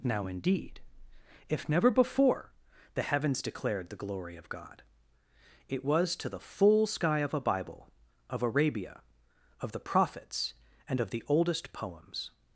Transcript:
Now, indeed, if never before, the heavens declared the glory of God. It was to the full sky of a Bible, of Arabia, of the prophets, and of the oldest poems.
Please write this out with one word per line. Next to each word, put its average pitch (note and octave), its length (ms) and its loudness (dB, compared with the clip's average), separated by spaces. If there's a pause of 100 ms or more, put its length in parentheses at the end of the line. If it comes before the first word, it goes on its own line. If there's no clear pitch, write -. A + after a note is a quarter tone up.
Now, G#2+ 240 0
indeed, F#2 540 -2 (680)
if - 200 -4
never F3+ 220 4
before, C4 600 2 (420)
the B2 60 0
heavens C#3+ 400 0
declared G#2 480 -4
the G#2 60 -10
glory F#2+ 400 -6
of E2 140 -16
God. - 340 -12 (880)
It C3 160 -4
was D#3+ 320 2
to - 120 -6
the F#2 100 -8
full G#3+ 480 6
sky D3+ 320 0
of D3 140 0
a D3 80 0
Bible, - 480 -2 (400)
of A#2 120 -2
Arabia, A#2+ 600 0 (580)
of A2 120 -4
the - 80 -6
prophets, - 760 -2 (340)
and C3 120 0
of G#2 120 0
the A#2 160 -6
oldest D#3+ 440 2
poems. - 600 -8 (240)